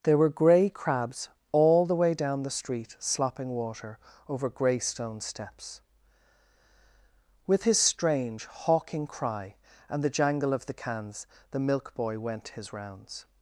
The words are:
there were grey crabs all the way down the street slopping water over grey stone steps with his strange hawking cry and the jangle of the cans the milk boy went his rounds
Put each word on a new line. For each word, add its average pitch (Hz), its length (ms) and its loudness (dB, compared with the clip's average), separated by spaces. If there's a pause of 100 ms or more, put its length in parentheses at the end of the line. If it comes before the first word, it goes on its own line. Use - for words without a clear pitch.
there 151 140 6
were 156 120 6
grey 175 400 6
crabs 127 600 -4 (200)
all 160 360 6
the 175 100 0
way 170 180 2
down 139 280 -2
the 135 80 -4
street - 500 -6
slopping 131 500 -4
water 113 480 -8 (300)
over 135 200 -4
grey 127 300 2
stone 110 420 -6
steps - 600 -14 (1700)
with 190 180 2
his 226 140 4
strange 131 640 0
hawking 160 640 -2
cry 104 500 -8 (320)
and 143 160 -2
the 147 60 2
jangle 143 420 0
of 131 140 -4
the 135 80 -8
cans 107 520 -8 (240)
the 139 80 -4
milk 135 360 -2
boy 113 240 -4
went 110 300 -8
his - 240 -14
rounds 101 540 -14 (160)